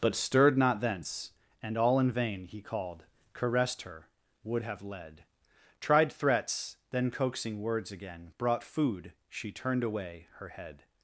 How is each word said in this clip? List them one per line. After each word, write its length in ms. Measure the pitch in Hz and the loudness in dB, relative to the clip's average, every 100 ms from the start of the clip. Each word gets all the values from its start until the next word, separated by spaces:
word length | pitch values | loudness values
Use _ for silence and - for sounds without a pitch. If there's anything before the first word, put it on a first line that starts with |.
But 140 | 113 | 2
stirred 420 | - - 131 143 135 | 0 2 6 6 6
not 240 | 127 104 | 2 2
thence 500 | 117 95 - - - _ _ _ | -2 -2 -6 -10 -12 _ _ _
and 160 | 110 113 | -6 2
all 220 | 120 131 | 4 6
in 120 | 131 | 4
vain 360 | 120 117 98 90 | 2 -2 -4 -8
He 160 | 104 | -12
called, 420 | - 110 92 82 - _ _ | -6 -4 -4 -8 -18 _ _
caressed 480 | - 123 123 123 - | -2 2 4 2 -2
her, 260 | - 80 - _ _ _ | -10 -16 -18 _ _ _
would 200 | 110 120 | -4 -2
have 180 | 113 101 | -2 -6
led 440 | 101 98 80 78 - _ _ _ _ _ | -8 -10 -12 -16 -20 _ _ _ _ _
Tried 320 | - 151 156 | 4 6 6
threats 640 | - 143 117 - - - - _ | 2 2 4 2 -6 -8 -14 _
then 200 | 127 123 | -2 0
coaxing 500 | - 131 123 117 107 | 0 -2 0 -6 -4
words 300 | 107 113 95 | -2 -2 -4
again 400 | 98 95 85 85 - | -10 -10 -10 -14 -2
Brought 260 | 120 120 | 0 0
food 480 | - - 147 95 85 _ _ | 0 0 0 0 -8 _ _
she 240 | - 107 | -10 -8
turned 320 | - 131 127 | -6 -2 0
away 440 | 117 104 90 85 78 - | 0 -2 -4 -10 -16 -16
her 120 | 95 | -14
head. 340 | - 85 73 _ _ | -12 -12 -14 _ _